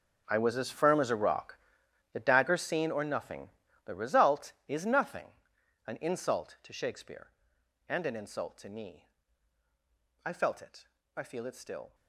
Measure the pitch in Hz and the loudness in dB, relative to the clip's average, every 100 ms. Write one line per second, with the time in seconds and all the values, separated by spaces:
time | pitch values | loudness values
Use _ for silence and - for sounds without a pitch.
0 | _ _ - 107 117 120 123 - 151 151 | _ _ 0 2 2 0 -4 4 6 6
1 | 123 113 101 - - - _ _ _ _ | 4 2 2 2 -4 -20 _ _ _ _
2 | _ - 135 131 135 175 - 160 160 143 | _ -2 4 6 6 0 0 -2 0 -2
3 | 151 131 - 71 67 _ _ _ - 92 | -2 -4 -6 -12 -12 _ _ _ -12 -8
4 | 117 254 165 147 - _ - 151 196 269 | 2 6 6 4 -6 _ -8 -4 0 0
5 | - 90 78 _ _ _ _ _ - 120 | 0 -8 -14 _ _ _ _ _ -12 -6
6 | 160 180 - 101 80 - - - 135 - | -4 -2 0 -2 -4 -20 -16 -8 -6 -8
7 | - - - _ _ _ _ _ - 156 | -16 -18 -18 _ _ _ _ _ -6 -4
8 | 160 113 104 - 85 - 104 107 101 82 | -4 -6 -8 -8 -8 -10 -14 -12 -14 -16
9 | _ _ _ _ _ _ _ _ _ _ | _ _ _ _ _ _ _ _ _ _
10 | _ _ 160 175 156 - - - - _ | _ _ -10 0 0 0 -16 -20 -20 _
11 | _ - 143 123 123 - - 87 58 _ | _ -12 -8 -8 -8 -10 -10 -10 -10 _